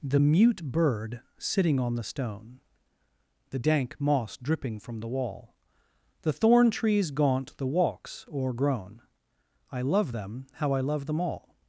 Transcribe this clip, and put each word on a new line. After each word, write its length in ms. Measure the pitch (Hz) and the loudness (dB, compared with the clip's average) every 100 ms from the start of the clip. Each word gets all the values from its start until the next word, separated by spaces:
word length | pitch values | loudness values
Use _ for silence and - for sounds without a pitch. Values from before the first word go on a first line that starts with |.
The 160 | 139 143 | 2 2
mute 460 | 147 160 233 214 | 4 6 4 2
bird 560 | 156 143 160 107 110 123 _ _ | -4 0 0 0 -6 -10 _ _
sitting 400 | - - 175 135 | -4 0 2 2
on 180 | 123 120 | 0 -2
the 120 | 110 | -4
stone, 540 | - 120 104 107 127 _ _ _ _ _ _ _ _ _ | -4 -4 -6 -14 -20 _ _ _ _ _ _ _ _ _
The 100 | 135 | -2
dank 420 | 147 151 123 - | 2 2 0 -2
moss 380 | 143 143 113 - | 0 0 -2 -8
dripping 420 | 123 156 127 107 | -4 -2 -2 -8
from 220 | - 113 | -8 -8
the 60 | 113 | -6
wall, 480 | 131 120 92 110 _ _ _ _ _ _ _ | -4 -4 -8 -18 _ _ _ _ _ _ _
The 140 | 160 | -4
thorn 340 | - 226 240 240 | 2 6 8 6
trees 400 | - 220 208 170 | 4 2 2 0
gaunt, 480 | 139 143 131 131 - | 2 2 2 -4 -6
the 80 | |
walks 640 | 131 160 147 92 - - - | -2 2 0 -2 -16 -18 -8
o'ergrown, 720 | 147 131 117 143 123 92 107 _ _ _ _ _ _ _ | -4 -4 0 0 0 -6 -18 _ _ _ _ _ _ _
I 80 | 127 | -4
love 320 | 127 190 165 | 0 0 0
them 360 | 113 98 117 131 | -6 -8 -10 -14
how 180 | - 147 | -6 -2
I 80 | 135 | 0
love 240 | 131 151 | 0 -2
them 160 | 139 156 | -4 -4
all! 360 | 175 92 _ _ | -4 -6 _ _